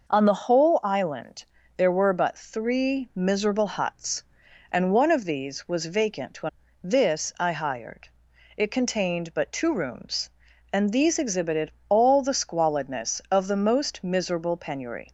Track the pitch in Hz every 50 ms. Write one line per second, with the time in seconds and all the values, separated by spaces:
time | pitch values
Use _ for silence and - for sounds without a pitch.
0 | _ _ 202 214 208 208 196 - - - 247 262 294 330 339 - - 202 196 202
1 | 190 160 143 120 - - - - - _ _ _ _ _ _ - 180 185 175 185
2 | 196 196 190 175 165 131 - - - - - 220 220 233 247 262 262 262 269 269
3 | 254 - _ 185 180 190 202 196 208 214 202 214 214 185 - - 135 - _ _
4 | - - - - _ _ _ _ _ _ - - - _ - 180 185 185 190 233
5 | 277 330 339 269 202 175 151 135 135 139 139 - - - 175 170 156 165 170 214
6 | 220 214 - 147 127 - - - - 156 _ _ _ _ _ _ - 180 214 277
7 | 247 175 156 160 - - _ - 175 175 165 151 156 147 131 120 110 - - -
8 | - - _ _ _ _ _ _ _ _ - - 214 208 - 262 247 240 - 214
9 | 190 180 175 170 170 165 _ - - - - - - 330 311 202 151 127 107 -
10 | - - - - - - _ _ _ - _ _ _ _ - 196 202 208 202 262
11 | 294 339 311 - 302 233 180 185 170 165 160 156 156 151 - _ _ _ 202 220
12 | 240 254 269 285 254 269 262 - - - - 165 160 156 151 143 135 135 131 117
13 | 113 - - - - _ 190 196 190 190 202 202 202 208 240 277 285 - - -
14 | - 180 180 185 175 - 180 165 160 170 170 170 - - 143 139 127 120 113 78
15 | 57 -